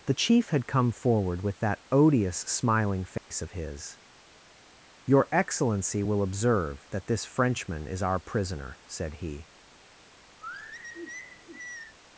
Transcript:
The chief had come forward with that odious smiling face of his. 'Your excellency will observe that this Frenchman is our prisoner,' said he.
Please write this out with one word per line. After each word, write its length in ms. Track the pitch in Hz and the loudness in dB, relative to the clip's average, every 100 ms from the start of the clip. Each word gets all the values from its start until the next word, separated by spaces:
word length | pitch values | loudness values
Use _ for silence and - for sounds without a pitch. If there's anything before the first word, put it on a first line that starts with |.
| - | -2
The 60 | |
chief 340 | 135 - 233 - | 0 6 4 6
had 160 | 147 | 0
come 260 | - 135 123 | 2 2 2
forward 520 | - 127 113 92 87 | 2 2 4 2 0
with 160 | 101 - | -2 0
that 240 | 107 101 - | -2 -2 2
odious 460 | 135 156 135 95 - | 6 6 6 2 -2
smiling 680 | - - 120 110 104 95 | -6 -2 2 4 2 0
face 340 | 92 - - - | -4 -10 -10 -10
of 100 | 82 | -8
his. 480 | 92 76 71 - - - - - - - - - - - - | -8 -8 -8 -14 -16 -20 -20 -20 -20 -20 -20 -20 -20 -20 -12
'Your 260 | - 135 - | 4 4 6
excellency 720 | 165 190 - 127 101 - 104 | 0 0 0 0 0 -2 -2
will 220 | 101 104 | 0 0
observe 640 | 98 98 120 110 78 69 - | 0 0 2 2 0 -6 -8
that 160 | 98 - | -8 -4
this 180 | 113 | -4
Frenchman 600 | - - 123 120 - 80 | -2 0 0 0 -6 -8
is 160 | 73 92 | -6 -4
our 200 | 95 92 | -2 -2
prisoner,' 600 | - 113 95 78 65 - - | -2 -4 -4 -6 -10 -16 -16
said 280 | - 82 | -8 -8
he. 340 | 76 85 71 - - - - - - - - - - 1077 855 906 932 932 932 - 1047 1047 1017 - 1017 1017 960 880 - - | -6 -8 -8 -14 -20 -20 -20 -20 -20 -20 -20 -20 -18 -16 -14 -16 -16 -16 -14 -14 -14 -16 -20 -20 -16 -14 -14 -16 -20 -20